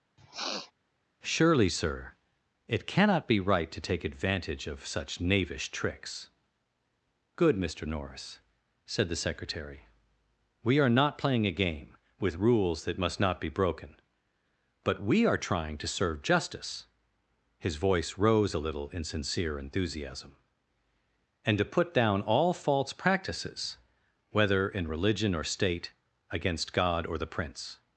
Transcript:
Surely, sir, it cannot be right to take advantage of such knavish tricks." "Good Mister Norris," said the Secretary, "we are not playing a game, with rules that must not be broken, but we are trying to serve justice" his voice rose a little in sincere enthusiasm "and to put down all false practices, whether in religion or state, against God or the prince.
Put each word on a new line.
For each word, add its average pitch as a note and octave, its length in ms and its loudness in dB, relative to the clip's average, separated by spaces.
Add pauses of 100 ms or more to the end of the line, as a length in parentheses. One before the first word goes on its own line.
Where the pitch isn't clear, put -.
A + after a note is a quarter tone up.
(1200)
Surely, D3+ 460 6
sir, C2+ 440 -4 (540)
it - 200 -2
cannot F#3+ 400 4
be A2 100 4
right F2+ 320 2
to - 100 -10
take F2 240 -2
advantage D#2+ 640 -4
of C#2+ 220 -10
such - 320 -8
knavish F2 500 0
tricks." - 600 -8 (1040)
"Good D#3 200 6
Mister E2+ 300 -2
Norris," C#2+ 540 -8 (480)
said G#2 200 0
the E2 80 -2
Secretary, D2 680 -6 (840)
"we C3+ 160 4
are C3+ 100 6
not C#3 300 4
playing B2 260 2
a F#2+ 60 2
game, D#2+ 440 -2 (220)
with E2+ 220 -2
rules G2 480 2
that F2+ 120 -4
must F2 220 -2
not F#2 180 2
be D#2+ 120 -4
broken, E2 500 -2 (840)
but G2 200 -2
we F3 240 2
are B2+ 100 2
trying D#2 400 -2
to - 200 -8
serve D#2+ 260 -2
justice" - 640 -4 (720)
his E2+ 180 -4
voice F2 400 0
rose G#2+ 380 4
a D2+ 100 -2
little D2 240 -4
in E2 160 -6
sincere D2+ 540 -4
enthusiasm C#2+ 800 -6 (1080)
"and G#2+ 140 4
to G2+ 80 2
put E3+ 260 0
down G#2+ 300 4
all D3+ 320 2
false C#3 400 0
practices, - 840 -2 (540)
whether G2 400 4
in F2 180 -4
religion F#2 480 0
or D#2 80 -2
state, F2 500 -2 (380)
against F2 420 -4
God E2+ 360 0
or D#2+ 100 -4
the D#2 80 -4
prince. - 520 -10 (180)